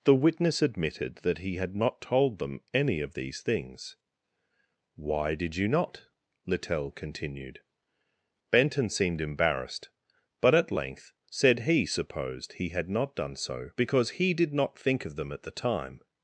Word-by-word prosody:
The 140 - +9
witness 160 +3 +3
admitted 95 - -1
that - - 0
he 90 +1 -5
had 95 +1 -4
not 110 +3 0
told 130 -4 +2
them 70 -1 -6
any 130 - +2
of 75 - -7
these 65 +1 -6
things. 65 0 -4 1.0
"Why 75 0 -1
did 80 +1 -4
you 100 +2 +1
not?" - - 0 0.4
Littell 70 -2 -2
continued. 70 -4 -9 0.9
Benton 135 -3 +5
seemed 85 -4 0
embarrassed, 75 -2 -1 0.5
but - - +7
at - - +4
length 65 -1 -5 0.2
said 120 -3 +5
he 165 +7 +4
supposed 65 -1 -5
he 90 -1 -4
had 85 0 -3
not 135 +7 -1
done 70 -1 -4
so 60 -1 -6
because 125 -1 +3
he 180 -1 +2
did 165 -3 +2
not 140 -1 0
think 130 -1 +1
of 75 -3 -9
them 70 - -6
at 70 - -10
the - - -9
time. 65 -1 -3
90 Hz, 160 wpm, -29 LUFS, -, 1.0 s, The